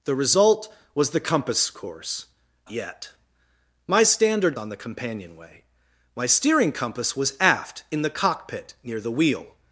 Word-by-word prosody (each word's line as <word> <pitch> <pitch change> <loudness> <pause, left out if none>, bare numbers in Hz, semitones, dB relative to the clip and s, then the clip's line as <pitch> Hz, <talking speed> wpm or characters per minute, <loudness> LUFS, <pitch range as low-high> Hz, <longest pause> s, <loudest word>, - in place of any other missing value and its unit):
The 140 - -2
result 210 +10 +3 0.2
was 145 -3 +1
the - - 0
Compass - - 0
Course. - - -9 0.4
Yet. - - -10 0.8
My 200 +6 +4
standard 220 - +4
on 105 0 -10
the 105 - -11
companionway. 100 -8 -12 0.5
My 125 - -5
steering 270 - +5
compass 120 0 -4
was 135 0 -1
aft, 185 -1 +2
in 155 -1 -4
the 155 - -1
cockpit, - - -4
near 115 -2 -8
the 115 +2 -7
wheel. 160 +6 -1
140 Hz, 140 wpm, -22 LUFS, -, 0.8 s, steering